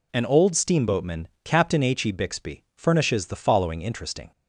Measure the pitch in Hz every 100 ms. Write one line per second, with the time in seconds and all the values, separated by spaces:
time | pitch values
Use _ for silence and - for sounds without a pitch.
0 | _ 123 104 143 190 165 - 170 110 95
1 | 87 82 82 _ - 156 175 160 127 131
2 | 113 98 92 - 80 - _ _ - 165
3 | 143 113 - - - 110 87 82 92 117
4 | - - - _